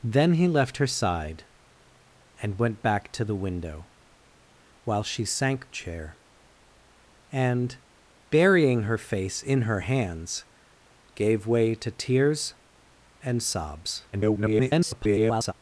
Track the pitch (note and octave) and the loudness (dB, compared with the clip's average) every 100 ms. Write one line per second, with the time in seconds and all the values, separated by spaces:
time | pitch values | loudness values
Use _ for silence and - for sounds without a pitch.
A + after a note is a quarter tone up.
0 | A#2 B2 E3 E3+ F3+ D3+ C3 - C#3 - | 2 4 4 4 4 4 2 0 -2 0
1 | G2+ E2+ D#2 D#2+ - _ _ _ - _ | 0 0 -4 -12 -18 _ _ _ -20 _
2 | _ _ _ - G#2+ G2 A#2 G#2+ A#2 G2+ | _ _ _ -8 -6 0 -2 0 0 0
3 | - - G#2+ G2+ F#2+ F2+ E2 D#2 E2+ _ | -2 -6 -4 -2 -4 -6 -8 -12 -16 _
4 | _ _ _ _ _ _ _ - - G#2 | _ _ _ _ _ _ _ -12 -4 -4
5 | G#2+ - G#2 - C3+ C3 - - F2+ E2 | -2 -4 -4 -2 -2 -2 -8 -12 -10 -10
6 | D#2 - _ _ _ _ _ _ _ _ | -12 -16 _ _ _ _ _ _ _ _
7 | _ _ _ C3+ B2+ B2 B2 - _ _ | _ _ _ -2 0 0 -2 -8 _ _
8 | _ _ _ D3+ F#3 F#3 C#3 B2 G#2 A2+ | _ _ _ 4 6 6 4 2 0 -2
9 | - G#2 F#2+ - - C3+ A2+ G#2 A2+ C3+ | -2 -4 -4 -6 -2 0 0 -2 0 -2
10 | G2 E2 E2+ - - _ _ _ _ _ | -2 -6 -8 -10 -12 _ _ _ _ _
11 | _ - G#2 A2 G#2 A#2 A2+ A2+ A2+ - | _ -2 0 2 0 2 2 0 -8 -8
12 | - B2+ C#3 D3+ - - _ _ _ _ | 0 2 2 0 -6 -12 _ _ _ _
13 | _ _ C3+ A#2+ - F#2 D#2 D2 F2 - | _ _ -4 -2 -2 -4 -6 -8 -10 -10
14 | - G2+ G#2+ G#2 G#2+ G#2+ C3 D#3 F3 - | -8 -2 0 2 2 2 2 2 0 0
15 | G#2+ G#2 A2 A2+ - - | 0 2 2 2 -2 -6